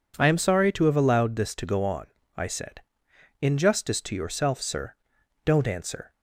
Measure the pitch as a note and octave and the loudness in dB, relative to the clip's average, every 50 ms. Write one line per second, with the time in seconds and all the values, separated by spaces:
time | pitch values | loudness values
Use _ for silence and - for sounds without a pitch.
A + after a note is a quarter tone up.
0 | _ _ - - C#3 D3+ D#3+ E3+ - - F#3 F#3+ G3 G3+ G3 - E3 D#3 C#3+ D3 | _ _ -2 2 4 4 4 4 2 2 4 4 4 2 2 4 2 4 4 4
1 | C#3 C3 A#2+ A#2 A#2 A2+ A2+ A2 G#2 - - - - F2 G2+ G2 G2 G2 F#2 D2 | 4 4 4 4 2 0 0 -4 -4 -4 -4 -10 -4 -2 -2 0 0 -2 -4 -6
2 | - _ _ _ _ _ _ - F2+ F#2 - - - - - - _ _ _ _ | -8 _ _ _ _ _ _ -8 -8 -6 -6 -10 -10 -12 -16 -20 _ _ _ _
3 | _ _ _ _ - _ _ _ - C#3 C#3+ C#3 E3 G3+ G#3+ - - - A2 - | _ _ _ _ -20 _ _ _ -2 0 0 4 2 2 2 2 -4 -4 -6 -4
4 | _ - G#2 F#2+ D#2+ E2+ - - D3 C#3 C3 - - - - C#2+ C#2 - _ _ | _ -6 -6 -6 -6 -6 -4 -2 -2 -2 -2 -4 -6 -6 -6 -6 -8 -10 _ _
5 | _ _ _ _ _ _ _ _ _ - D#3 D3+ C3+ B2 F#2 F2+ - - - - | _ _ _ _ _ _ _ _ _ 2 2 2 2 0 -4 -4 -8 -10 -12 -12
6 | - - _ _ | -14 -20 _ _